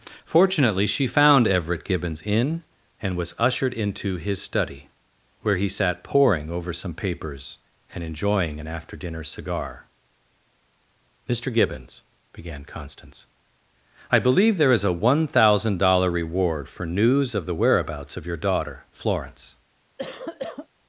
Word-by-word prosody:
Fortunately 145 - +4
she 135 +3 +1
found 145 -4 +6
Everett 90 -3 0
Gibbons 85 -4 -3
in 125 +11 0 0.4
and 95 -3 -3
was 85 -1 -4
ushered 130 +2 +1
into 100 -4 -3
his 95 +3 -3
study, 70 0 -3 0.5
where 100 -3 +1
he 100 +2 0
sat 90 -2 -1
poring 95 - +2
over 85 0 -5
some 85 +1 -5
papers 80 -5 -6 0.3
and 85 - -7
enjoying 80 -1 -1
an 80 0 -9
after 80 0 -9
dinner 80 -3 -8
cigar. - - -6 1.4
"Mister 120 +1 -1
Gibbons," 115 -1 -1 0.3
began 80 -4 -11
Constance, - - -11 0.8
"I - - +6
believe 195 - +4
there 145 -5 +5
is 105 -4 +3
a 90 - +2
one 125 - +2
thousand 105 -5 +4
dollar 95 -1 +4
reward 85 -2 -2
for 90 - -8
news 120 +8 +2
of 100 -5 -2
the 90 - -3
whereabouts 75 -2 0
of 90 - -9
your 85 -1 -4
daughter, 75 - -2
Florence." - - -5
95 Hz, 135 wpm, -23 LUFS, 85-115 Hz, 1.4 s, found